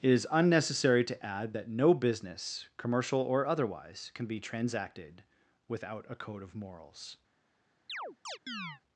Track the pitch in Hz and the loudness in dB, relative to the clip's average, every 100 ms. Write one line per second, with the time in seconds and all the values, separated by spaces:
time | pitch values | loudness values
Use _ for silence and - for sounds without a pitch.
0 | 131 123 - 156 175 165 143 143 135 123 | 6 4 4 4 6 6 4 2 4 6
1 | 120 - 107 98 113 110 104 113 151 160 | 4 -4 -8 -6 -6 -8 -6 4 6 6
2 | 120 107 92 87 - - - - 120 120 | 4 0 -6 -10 -10 -10 -12 -8 0 0
3 | 123 135 127 131 139 160 117 82 78 - | 2 0 2 0 0 0 -2 -4 -14 -16
4 | - - 113 110 - 113 117 113 95 - | -16 -10 -8 -6 -6 -4 -2 -2 -8 -12
5 | 78 87 _ _ _ _ _ 113 95 107 | -18 -20 _ _ _ _ _ -8 -8 -12
6 | - 120 - 104 95 104 98 87 73 - | -12 -12 -10 -12 -12 -12 -12 -14 -18 -18
7 | - - _ _ _ _ _ _ - - | -18 -18 _ _ _ _ _ _ -14 -12
8 | 571 294 - 587 - - 165 147 _ | -12 -12 -14 -12 -10 -8 -8 -12 _